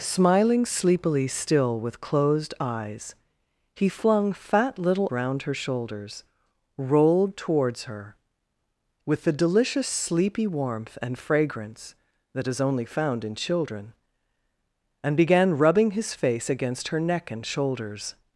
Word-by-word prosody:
Smiling 205 +6 +4
sleepily 170 - +1
still 130 -4 +1
with 120 +1 -8
closed 150 +1 0
eyes, 110 -4 -6 0.6
he 195 - +1
flung 205 +1 +2
fat 210 +4 0
little 185 +1 +1
round 130 +2 -3
her 145 - -4
shoulders, 115 -6 -7 0.5
rolled 155 +8 +3
towards 130 -8 -1
her, 105 -1 -13 0.9
with 150 0 -1
the 170 - +3
delicious 220 - +2
sleepy 195 +6 0
warmth 125 - -5
and 125 +2 -6
fragrance 135 -5 -3 0.4
that 130 0 -5
is 130 +1 -3
only 135 -3 0
found 125 -1 -3
in 110 0 -7
children, 115 - -4 1.1
and 145 +1 -1
began 180 +1 +5
rubbing 185 +10 +5
his 220 +2 -4
face 120 +1 -2
against 125 -2 -3
her 160 - -2
neck 170 -1 -2
and 110 +1 -9
shoulders. 115 -8 -5
145 Hz, 125 wpm, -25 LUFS, 120-180 Hz, 1.1 s, began